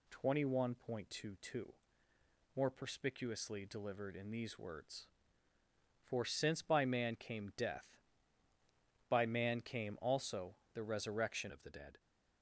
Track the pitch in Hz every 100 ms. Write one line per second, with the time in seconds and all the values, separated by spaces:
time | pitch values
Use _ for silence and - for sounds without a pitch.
0 | _ - 131 147 143 127 123 120 - 113
1 | 90 - 110 98 - 127 - - _ _
2 | _ _ _ _ _ 131 135 - 135 -
3 | 135 - 123 107 - 104 98 110 101 98
4 | 101 90 101 113 110 - 98 78 - -
5 | - _ _ _ _ _ _ _ _ _
6 | - 127 117 - 151 160 - 156 131 123
7 | 120 117 - 113 101 - 113 67 - -
8 | _ _ _ _ _ _ _ _ _ _
9 | _ 120 117 117 120 120 - 123 104 104
10 | 123 139 - 104 90 101 _ 113 107 107
11 | 110 104 110 - 104 69 - - 69 57
12 | _ _ _ _